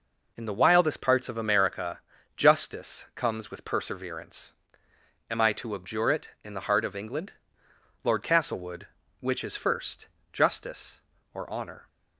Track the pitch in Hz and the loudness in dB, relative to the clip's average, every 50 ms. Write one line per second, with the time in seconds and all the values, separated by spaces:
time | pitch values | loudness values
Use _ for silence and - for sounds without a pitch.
0 | _ _ _ _ _ _ _ - 117 110 101 104 131 165 175 180 165 156 - - | _ _ _ _ _ _ _ -8 -6 -4 2 6 6 8 8 6 6 4 -2 0
1 | - - 127 127 - - 113 113 110 107 104 101 95 90 - - 92 87 85 - | 2 2 2 2 2 -4 -4 -2 0 4 4 4 4 4 2 -2 -6 -6 -6 -8
2 | _ _ _ _ _ _ _ - 135 147 156 - - - - 92 92 - - - | _ _ _ _ _ _ _ 6 8 8 8 8 0 -8 -8 -12 -10 -10 -12 -12
3 | - - _ - - 117 110 110 104 - - - _ - - 107 - - 101 90 | -14 -16 _ -2 -2 -2 0 -2 -6 -8 -12 -12 _ -4 -2 -2 -2 -4 -8 -8
4 | 92 87 82 82 - - - - - - _ _ _ _ _ _ _ _ _ _ | -8 -10 -10 -10 -12 -12 -14 -16 -16 -16 _ _ _ _ _ _ _ _ _ _
5 | _ _ _ _ _ _ 117 113 113 110 107 - - 113 104 95 90 - 110 110 | _ _ _ _ _ _ 0 2 2 2 2 0 -4 -6 -6 -6 -6 -6 -4 -2
6 | 110 127 147 160 - - - _ - 107 104 98 - - 104 107 110 101 92 101 | 0 0 0 -2 -4 -14 -20 _ -14 -10 -8 -8 0 2 2 2 2 -2 -6 -8
7 | 104 107 123 151 190 202 - _ _ _ _ _ _ _ _ _ _ _ _ _ | -8 -6 -6 -6 -6 -8 -16 _ _ _ _ _ _ _ _ _ _ _ _ _
8 | _ 123 110 107 - - 165 170 151 - 113 92 87 90 87 85 - - _ _ | _ 2 2 2 2 2 2 2 2 0 -6 -6 -6 -8 -10 -10 -14 -18 _ _
9 | _ _ _ _ 127 127 127 - - 107 - - - 190 - - - - - - | _ _ _ _ -4 -4 -2 -2 -4 -6 -8 -4 -2 -2 -2 -2 -4 -10 -12 -12
10 | - _ _ _ _ _ - - 147 170 - - - 87 80 - - - - - | -16 _ _ _ _ _ 0 2 2 2 2 -4 -8 -10 -10 -8 -10 -12 -12 -16
11 | _ _ _ _ _ _ _ 95 92 - 107 120 113 87 85 - - _ _ _ | _ _ _ _ _ _ _ -8 -6 -4 -4 -6 -6 -6 -10 -14 -18 _ _ _
12 | _ _ _ | _ _ _